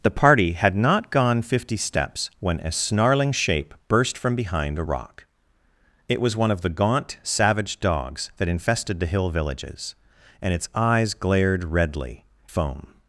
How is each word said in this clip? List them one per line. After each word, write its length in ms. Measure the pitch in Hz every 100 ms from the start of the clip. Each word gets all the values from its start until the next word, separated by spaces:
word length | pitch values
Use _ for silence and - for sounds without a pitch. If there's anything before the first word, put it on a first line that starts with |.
The 80 | 110
party 420 | - 143 139 87
had 220 | 85 101
not 360 | 95 123 208 226
gone 300 | 143 123 117
fifty 360 | 110 123 - 110
steps 540 | - - 69 - - _
when 200 | 92 82
a 100 | 80
snarling 600 | - - 104 117 139 143
shape 420 | 131 - 78 - - _
burst 300 | 110 127 -
from 180 | 127
behind 440 | 120 101 82 73 76
a 40 |
rock. 440 | 80 65 57 - - _ _ _ _ _ _ _ -
It 140 | 123
was 140 | 120 107
one 160 | 110
of 100 | 98
the 80 | 87
gaunt 480 | 80 101 131 - -
savage 580 | - - 107 107 101 -
dogs 520 | 95 78 64 73 - -
that 100 | 87
infested 520 | 87 - 113 - 87
the 60 | 85
hill 240 | 98 92
villages, 680 | 82 73 67 - - - - _ _ - _
and 120 | 95
its 160 | 85 -
eyes 400 | - 117 117 110
glared 520 | - 92 98 95 95 85
redly, 580 | 85 82 73 62 64 _ _
foam. 500 | - - 76 69 - _